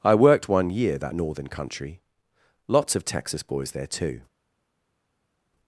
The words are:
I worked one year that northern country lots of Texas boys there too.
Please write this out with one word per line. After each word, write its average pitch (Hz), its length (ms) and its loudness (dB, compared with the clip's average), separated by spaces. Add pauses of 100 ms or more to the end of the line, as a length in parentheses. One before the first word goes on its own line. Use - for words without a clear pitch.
I 107 120 6
worked 135 340 6
one 92 200 2
year 95 280 -2
that 69 180 -6
northern 78 360 -4
country 71 520 -10 (680)
lots 143 260 2
of 90 80 -2
Texas - 400 -6
boys 69 300 -6
there 67 140 -6
too. 65 340 -6 (1500)